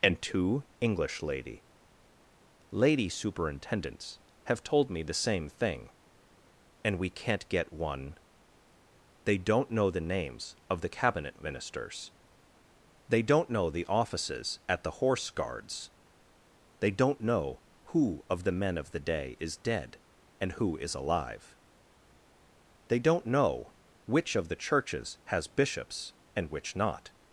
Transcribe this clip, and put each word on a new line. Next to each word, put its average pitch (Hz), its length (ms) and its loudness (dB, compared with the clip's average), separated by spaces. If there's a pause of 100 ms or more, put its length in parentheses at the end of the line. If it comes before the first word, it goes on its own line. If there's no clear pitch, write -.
And 95 160 4
two 101 440 0 (160)
English 98 420 0
Lady 67 400 -6 (1080)
Lady 120 360 4
Superintendents 82 1080 -6 (280)
have - 180 -2
told 143 260 2
me 82 140 -4
the 76 100 -4
same 90 340 0
thing. 71 420 -4 (960)
And 104 140 0
we 90 140 -2
can't - 380 -4
get 85 240 -2
one... 71 420 -6 (1080)
They 104 140 2
don't 107 320 2
know 107 220 2
the 87 100 -2
names 80 540 -4 (120)
of 87 140 -2
the - 80 -4
Cabinet 82 560 -2
Ministers. - 680 -10 (1000)
They 117 120 6
don't 147 280 4
know 104 200 2
the 80 180 -2
offices 95 720 -2 (100)
at 90 160 0
the 78 60 0
Horse - 380 0
Guards. - 600 -8 (880)
They 110 100 4
don't 127 300 2
know 98 400 0 (260)
who 117 440 2
of 90 160 0
the 98 80 2
men 92 240 0
of 76 140 -6
the 82 80 -6
day 73 380 -2
is 80 200 -6
dead 90 400 -4 (420)
and 92 140 -2
who 92 240 0
is - 180 -6
alive. 69 640 -2 (1300)
They 120 120 2
don't 160 260 4
know 113 480 2 (320)
which 127 320 2
of 87 100 0
the - 80 -2
Churches - 680 -2
has 87 220 0
Bishops - 680 -2 (200)
and 87 160 -2
which 73 280 -6
not. 98 340 0 (220)